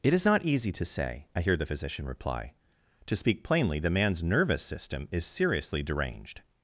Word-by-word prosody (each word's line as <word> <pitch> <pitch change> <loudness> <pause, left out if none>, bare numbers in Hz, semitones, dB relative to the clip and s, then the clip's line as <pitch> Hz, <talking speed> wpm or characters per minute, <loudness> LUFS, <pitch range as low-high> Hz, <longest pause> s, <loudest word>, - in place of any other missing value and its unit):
"It - - +6
is 185 - +2
not 210 -3 +5
easy 135 -10 +1
to - - -5
say," 65 +4 -1
I 90 - -1
hear 90 +1 +3
the 80 - -3
physician 75 -1 -5
reply. 65 -2 -7 0.5
"To - - -1
speak - - +1
plainly, 75 - +2
the 85 +3 0
man's 95 -3 +2
nervous 85 - +3
system 70 +2 -3
is 85 -1 0
seriously 90 - +1
deranged. 75 -4 -5
85 Hz, 190 wpm, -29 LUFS, 75-105 Hz, 0.5 s, It